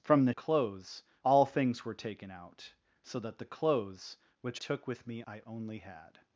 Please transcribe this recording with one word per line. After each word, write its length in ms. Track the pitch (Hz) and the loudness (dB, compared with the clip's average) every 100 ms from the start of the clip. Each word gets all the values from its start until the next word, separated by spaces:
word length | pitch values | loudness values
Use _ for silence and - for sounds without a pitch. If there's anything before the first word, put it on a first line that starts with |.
From 240 | - 147 | 6 6
the 80 | 127 | 6
clothes 720 | 117 - 156 117 98 92 - _ _ | 2 0 2 0 -4 -14 -18 _ _
all 220 | 131 139 135 | 4 6 6
things 380 | 147 131 117 | 2 2 0
were 100 | 117 | -6
taken 360 | 107 113 101 98 | -8 -10 -10 -14
out, 440 | 92 87 - - _ _ _ | -16 -16 -18 -20 _ _ _
so 160 | - 127 | -8 -6
that 180 | 110 - | -6 -10
the 60 | |
clothes 720 | 120 - 156 135 98 95 - - _ _ | -14 0 2 4 0 -10 -16 -18 _ _
which 200 | 123 | -10
took 320 | - - 143 - | -8 -6 -6 -4
with 200 | 120 120 | -8 -8
me 160 | 117 117 | -12 -12
I 160 | 107 113 | -16 -12
only 320 | 113 110 107 | -10 -8 -10
had. 400 | 98 82 82 - _ | -14 -18 -20 -20 _